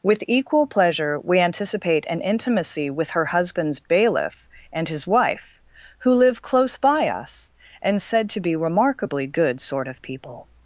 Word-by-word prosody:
With 210 +2 +2
equal 270 +5 +2
pleasure 160 - +1
we 180 +3 +2
anticipate 175 -2 0
an 170 - -4
intimacy 190 - +1
with 155 +3 -4
her 165 -2 0
husband's 175 -4 -1
bailiff 195 +10 0 0.3
and 160 0 -4
his 150 -3 -3
wife, 230 +7 0 0.4
who 255 0 +3
live 250 -1 +4
close 260 -2 +1
by 300 +4 +3
us, - - -3 0.3
and 200 +1 0
said 220 +2 +1
to 215 - -1
be 170 -4 -2
remarkably 165 - -1
good 135 -3 -1
sort 135 -1 -1
of 130 -1 -12
people. 130 0 -14
180 Hz, 160 wpm, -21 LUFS, 155-230 Hz, 0.4 s, live